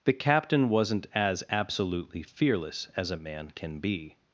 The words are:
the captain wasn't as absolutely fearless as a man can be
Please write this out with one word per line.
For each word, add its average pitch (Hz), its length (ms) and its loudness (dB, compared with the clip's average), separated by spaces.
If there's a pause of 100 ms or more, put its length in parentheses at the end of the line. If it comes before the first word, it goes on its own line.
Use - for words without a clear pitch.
the 135 80 4
captain 143 560 2
wasn't 107 440 2
as 98 360 2
absolutely 90 720 -2
fearless 90 720 -2
as 92 160 -4
a 87 60 -4
man 78 320 -10
can 78 300 -10
be 82 360 -6 (180)